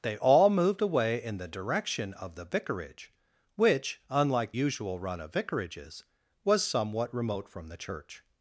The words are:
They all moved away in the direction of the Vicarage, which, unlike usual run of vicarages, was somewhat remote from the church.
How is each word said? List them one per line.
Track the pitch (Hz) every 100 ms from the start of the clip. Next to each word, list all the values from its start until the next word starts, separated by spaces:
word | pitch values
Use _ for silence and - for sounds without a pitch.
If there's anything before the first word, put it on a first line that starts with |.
They | 110 107
all | 131 143 202
moved | 196 175 196
away | 208 151 113 117
in | 113 101
the | 90
direction | 95 98 175 214 - 101
of | 98 95
the | 87
Vicarage, | 87 196 - 101 73 - - _ _ _ _
which, | - 220 135 - - _
unlike | 139 143 127 110
usual | 117 143 - 104 90
run | 92 87
of | 80
vicarages, | 170 180 131 87 - 73 - _ _ _ _
was | 190 208
somewhat | - 123 107 107 120
remote | 123 117 101 -
from | 95 80
the | 85
church. | - 82 - - _ _